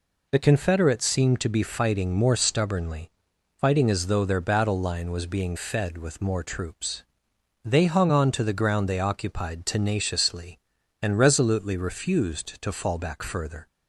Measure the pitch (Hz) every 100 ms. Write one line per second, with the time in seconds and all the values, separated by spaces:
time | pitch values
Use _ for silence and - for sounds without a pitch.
0 | _ _ _ 139 - 143 - 190 160 117
1 | - - 131 123 117 107 101 - 117 101
2 | 92 90 123 117 - 113 104 95 82 80
3 | 82 _ _ _ _ _ 139 147 120 95
4 | 90 104 98 95 87 104 110 95 92 85
5 | 87 87 85 98 90 87 - 117 92 85
6 | 80 - 98 92 - - 85 - - -
7 | _ _ _ _ _ _ 113 135 180 180
8 | 175 147 135 - 110 101 107 104 95 92
9 | 98 101 101 - 87 82 - 110 104 104
10 | - 90 - 87 87 - _ _ _ _
11 | 107 104 135 143 120 110 101 92 90 -
12 | - 185 92 78 - - 104 - 101 85
13 | 82 - - 92 78 76 - _